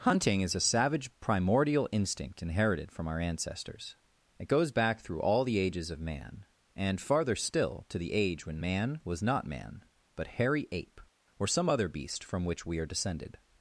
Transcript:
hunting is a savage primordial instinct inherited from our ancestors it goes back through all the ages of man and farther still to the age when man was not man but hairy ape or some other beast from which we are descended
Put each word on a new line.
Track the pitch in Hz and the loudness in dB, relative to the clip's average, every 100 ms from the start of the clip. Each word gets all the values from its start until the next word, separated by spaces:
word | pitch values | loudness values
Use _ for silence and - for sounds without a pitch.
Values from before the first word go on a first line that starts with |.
hunting | - 185 - 98 | 4 4 4 4
is | 92 | 2
a | 95 | 2
savage | - 117 135 151 131 _ | 2 4 4 0 -4 _
primordial | - 101 92 120 151 147 120 | 0 2 4 4 4 2 2
instinct | 107 95 - 69 - | 0 0 -2 -8 -6
inherited | 85 85 107 82 73 | -2 2 2 2 -4
from | - 82 | -6 -2
our | 80 | 0
ancestors | 85 82 - 85 - - - - _ _ _ _ | 0 -2 -4 -6 -10 -12 -16 -18 _ _ _ _
it | 107 | 2
goes | 143 165 | 2 4
back | 117 113 110 | 2 2 0
through | - 78 | -6 -2
all | - 113 | 2 4
the | 131 104 | 4 2
ages | 95 87 82 | 2 0 -6
of | 78 | -6
man | 80 73 - - - _ _ | -6 -6 -10 -16 -20 _ _
and | - 98 95 | -4 -2 -2
farther | - 147 151 | 2 2 2
still | 101 - 165 113 85 - | -2 -2 0 -2 -4 -8
to | 90 | -6
the | 85 | 0
age | 107 98 82 - | 2 2 0 -6
when | 78 | -4
man | 87 95 117 156 | -2 0 -2 -4
was | - 87 | -6 -2
not | 104 139 - | 0 0 -4
man | 67 52 92 - _ _ | -8 -10 -16 -20 _ _
but | - 80 | -10 -6
hairy | - 123 151 - | 0 2 2 -2
ape | 90 - - - _ _ _ | -6 -8 -18 -20 _ _ _
or | 101 | 0
some | - 175 | 2 2
other | 139 90 | 2 0
beast | 78 67 - | -2 -8 -10
from | - 95 | -4 -2
which | 87 85 82 | -2 -2 -2
we | 82 | -4
are | |
descended | 80 - 101 80 60 - _ _ | -2 -4 -4 -4 -8 -16 _ _